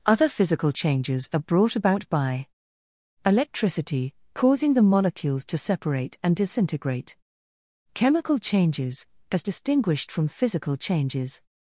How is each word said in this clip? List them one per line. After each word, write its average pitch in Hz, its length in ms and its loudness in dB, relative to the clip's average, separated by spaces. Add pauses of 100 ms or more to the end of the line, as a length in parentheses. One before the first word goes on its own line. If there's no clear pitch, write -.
Other 226 260 4
physical 160 420 0
changes 131 600 -2
are 151 140 -2
brought 196 300 2
about 202 340 0
by 135 380 -2 (800)
Electricity, 165 880 -2 (200)
causing 269 400 2
the 254 80 4
Molecules 190 640 2
to 165 120 -4
separate 143 640 -4
and 175 140 2
disintegrate. 151 800 -2 (800)
Chemical 294 440 2
Changes, 156 680 0 (260)
as 180 100 0
distinguished 208 720 -2
from 156 160 0
Physical 151 500 -2
Changes 135 680 -4 (180)